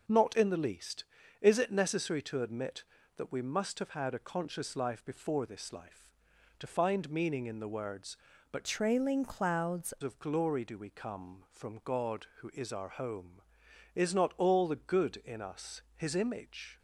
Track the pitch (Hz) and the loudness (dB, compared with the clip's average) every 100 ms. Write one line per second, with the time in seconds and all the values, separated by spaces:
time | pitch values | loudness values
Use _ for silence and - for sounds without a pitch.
0 | - 220 214 - 202 175 139 92 - - | 6 6 6 4 4 2 0 -2 -10 -10
1 | - - - - 208 220 - 196 185 190 | -12 -20 -20 6 6 8 2 2 2 0
2 | - 156 - 139 117 117 131 - - - | -2 -4 -2 -2 -2 -2 -4 -6 -18 -20
3 | _ - - 131 123 165 196 - 185 - | _ -8 -4 -2 0 -2 -2 -6 -6 -2
4 | 131 123 - - 151 - 143 143 123 113 | -2 -4 -4 -4 -4 -6 -6 -2 -2 -2
5 | - - - 151 113 98 - 87 85 - | -10 -8 -2 0 -2 -8 -10 -12 -14 -20
6 | - _ _ _ - _ 147 - 180 202 | -20 _ _ _ -20 _ -4 2 2 2
7 | 143 156 170 139 120 110 107 107 104 98 | -2 0 0 0 -4 -4 -4 -2 -4 -6
8 | - - - - _ - - - 214 247 | -10 -18 -20 -20 _ -8 -6 0 2 2
9 | 269 269 262 - 185 170 170 175 - - | 2 0 -2 0 2 2 0 -2 -6 -6
10 | 135 - 151 156 165 143 110 107 101 - | -6 -6 0 2 2 0 -2 -8 -10 -8
11 | 113 98 90 92 - - 113 110 - 127 | -6 -6 -8 -14 -20 -12 -10 -8 -2 0
12 | 117 107 - - 120 - 120 107 95 - | 0 -4 -8 -14 -12 -8 -6 -4 -6 -6
13 | 127 104 90 90 _ _ - - - - | -6 -6 -10 -20 _ _ -20 -20 -8 0
14 | 175 190 170 - 180 185 175 143 - 185 | 2 4 4 4 6 6 4 -2 2 2
15 | 143 - - 113 98 - - - _ - | 2 -2 -10 -8 -10 -10 -14 -14 _ -6
16 | 156 175 233 - - - - - | -2 0 0 -4 -10 -14 -14 -16